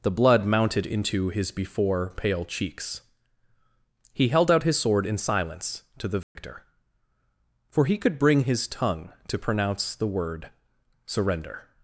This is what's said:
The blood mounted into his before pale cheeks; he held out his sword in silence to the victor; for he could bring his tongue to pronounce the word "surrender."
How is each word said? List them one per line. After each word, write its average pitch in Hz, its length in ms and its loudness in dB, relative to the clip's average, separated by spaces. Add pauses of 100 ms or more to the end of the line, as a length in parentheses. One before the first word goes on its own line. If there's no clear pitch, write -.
The 101 80 0
blood 113 340 6
mounted 107 400 2
into 98 440 -2
his 95 220 -2
before 95 640 -2
pale 90 300 -2
cheeks; - 560 -8 (1120)
he 127 160 2
held 165 200 4
out 165 140 4
his 160 160 2
sword 104 280 2
in 104 120 -2
silence 87 680 -4 (140)
to 101 100 -6
the 95 120 -2
victor; - 460 -16 (1040)
for 147 160 2
he 202 120 0
could 170 200 0
bring 143 260 4
his 120 240 0
tongue 90 440 -4 (160)
to - 100 -4
pronounce 101 560 -2
the 110 140 -2
word 82 420 -4 (560)
"surrender." 85 640 -4 (140)